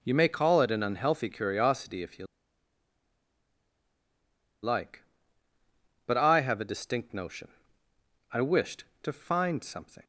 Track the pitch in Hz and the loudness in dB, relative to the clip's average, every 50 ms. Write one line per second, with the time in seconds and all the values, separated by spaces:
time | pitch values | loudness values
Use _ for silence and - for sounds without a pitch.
0 | _ 120 123 151 165 165 - - 151 165 180 165 127 107 113 107 107 101 101 90 | _ 2 4 4 4 2 2 2 4 6 6 6 6 4 2 0 0 -2 -2 -2
1 | - 143 156 - - 101 - - 110 98 98 104 117 131 135 - - - - 92 | 0 0 0 0 -2 -8 -4 -4 -2 0 2 2 2 2 2 0 -6 -10 -8 -8
2 | 87 - - - 95 - _ _ _ _ _ _ _ _ _ _ _ _ _ _ | -8 -8 -10 -16 -16 -16 _ _ _ _ _ _ _ _ _ _ _ _ _ _
3 | _ _ _ _ _ _ _ _ _ _ _ _ _ _ _ _ _ _ _ _ | _ _ _ _ _ _ _ _ _ _ _ _ _ _ _ _ _ _ _ _
4 | _ _ _ _ _ _ _ _ _ _ _ _ - 117 120 101 87 - - - | _ _ _ _ _ _ _ _ _ _ _ _ -2 -2 -2 -2 -2 -6 -16 -20
5 | _ _ _ _ _ _ _ _ _ _ _ _ _ _ _ _ _ _ _ _ | _ _ _ _ _ _ _ _ _ _ _ _ _ _ _ _ _ _ _ _
6 | _ - 120 123 143 151 165 160 135 131 113 101 110 101 101 - - _ 127 120 | _ -2 0 4 4 6 6 4 4 0 -2 -2 -2 -6 -6 -8 -6 _ -4 -4
7 | 110 - - 98 90 82 - - - - _ _ _ _ _ _ _ _ _ _ | -4 -6 -8 -8 -8 -8 -10 -14 -16 -18 _ _ _ _ _ _ _ _ _ _
8 | _ _ _ _ _ _ - 120 127 143 180 151 - - - - - _ _ _ | _ _ _ _ _ _ -2 -2 0 2 2 0 0 0 -10 -16 -18 _ _ _
9 | - 156 143 - - - 170 175 180 180 165 123 - - - 87 80 - - - | -8 -8 -8 -8 -6 -4 -2 0 0 0 -2 -4 -6 -8 -12 -12 -14 -14 -20 -20
10 | - | -20